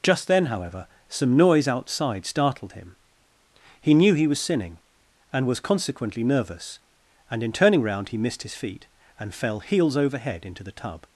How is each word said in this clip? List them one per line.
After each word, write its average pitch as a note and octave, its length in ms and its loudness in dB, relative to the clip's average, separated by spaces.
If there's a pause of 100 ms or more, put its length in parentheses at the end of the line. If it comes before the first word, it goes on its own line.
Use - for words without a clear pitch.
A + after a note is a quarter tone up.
Just F3+ 240 2
then, F#3 200 2
however, F#2 400 -8 (220)
some B2+ 280 2
noise D#3+ 300 6
outside B2+ 580 -4
startled - 480 -2
him, F2+ 220 -18 (840)
he D3+ 160 4
knew F#3 180 8
he D#3 140 2
was C#3+ 120 0
sinning, F#2 380 -4 (560)
and C3 140 0
was B2 120 0
consequently A#2+ 640 -4
nervous, A#2 540 -4 (540)
and A2+ 100 -6
in A2+ 100 -4
turning F#3+ 300 4
round, G2+ 280 -4
he A2+ 80 -6
missed A#2 260 -4
his - 100 -12
feet, - 320 -12 (340)
and G#2 140 -10
fell A2 260 -4
heels D#3 380 2
over C#3+ 220 0
head A2+ 260 -8
into F#2 180 -14
the F#2+ 80 -14
tub. E2+ 440 -14